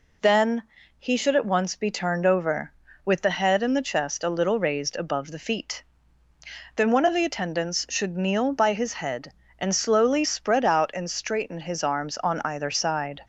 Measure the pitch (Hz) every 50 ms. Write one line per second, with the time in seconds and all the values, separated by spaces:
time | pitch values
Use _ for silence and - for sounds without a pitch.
0 | _ _ _ _ - 208 208 214 220 226 233 233 - _ _ - - _ _ _
1 | - - 254 240 - 285 269 285 - 202 190 180 190 180 - _ 214 208 202 -
2 | 180 175 175 175 175 185 185 185 165 160 156 143 - - _ _ _ - - _
3 | _ 196 190 180 - 196 180 - 196 190 190 196 226 247 262 277 262 - - 160
4 | 147 143 - - - 175 170 170 170 180 220 226 185 151 147 143 143 - - -
5 | 180 156 147 139 139 151 156 156 - - 226 185 - - - - _ _ _ _
6 | _ _ _ _ _ _ _ _ - - - - - - _ - 214 220 233 254
7 | 302 339 339 349 339 330 - - 185 170 160 170 170 170 180 - - - - -
8 | 208 185 170 180 185 190 196 208 247 277 277 - 220 214 208 196 240 233 - -
9 | 165 143 123 123 - 151 _ _ _ _ _ _ - 196 190 - - 233 220 214
10 | 226 247 269 302 302 - - - _ 214 220 262 247 196 165 156 160 - - 185
11 | 175 170 - - - - 220 220 - - 170 170 151 170 175 160 - 143 143 143
12 | 147 151 - - - 180 170 165 - 151 151 143 147 143 - - - 165 156 151
13 | 143 143 143 143 -